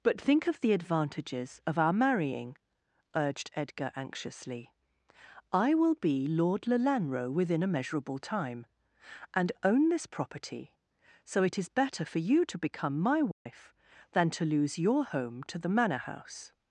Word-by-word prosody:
But 475 Hz, 0 st, +3 dB
think 300 Hz, +4 st, +4 dB
of 335 Hz, -3 st, 0 dB
the 230 Hz, -4 st, +4 dB
advantages 155 Hz, -7 st, -3 dB
of 160 Hz, -, -1 dB
our 160 Hz, 0 st, +5 dB
marrying," 155 Hz, -, +1 dB, 0.6 s
urged 145 Hz, -4 st, -2 dB
Edgar 145 Hz, -3 st, -5 dB
anxiously. 130 Hz, -2 st, -9 dB, 0.8 s
"I 240 Hz, +11 st, +4 dB
will 325 Hz, 0 st, +5 dB
be 140 Hz, -, 0 dB
Lord 170 Hz, +6 st, +1 dB
Lelanro 235 Hz, -, +1 dB
within 170 Hz, +1 st, +1 dB
a 190 Hz, -, +1 dB
measurable 145 Hz, -4 st, -3 dB
time, 130 Hz, -, -5 dB, 0.7 s
and 185 Hz, -1 st, +2 dB
own 255 Hz, +12 st, +5 dB
this 335 Hz, -2 st, -1 dB
property, -, -, -9 dB, 0.5 s
so 195 Hz, -, +1 dB
it 185 Hz, +2 st, +1 dB
is 190 Hz, -3 st, -3 dB
better 265 Hz, -9 st, 0 dB
for 165 Hz, -, -3 dB
you 275 Hz, -, +4 dB
to 195 Hz, -, -8 dB
become 150 Hz, -3 st, -3 dB
my 275 Hz, -, +3 dB
wife 285 Hz, -, -6 dB, 0.4 s
than 175 Hz, -3 st, +4 dB
to 165 Hz, -, -2 dB
lose 145 Hz, -1 st, +1 dB
your 235 Hz, -, +3 dB
home 130 Hz, -, -5 dB
to 175 Hz, -, -8 dB
the 175 Hz, -, -4 dB
Manor 235 Hz, +5 st, +3 dB
House." -, -, -11 dB
170 Hz, 155 wpm, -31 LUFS, 145-240 Hz, 0.8 s, our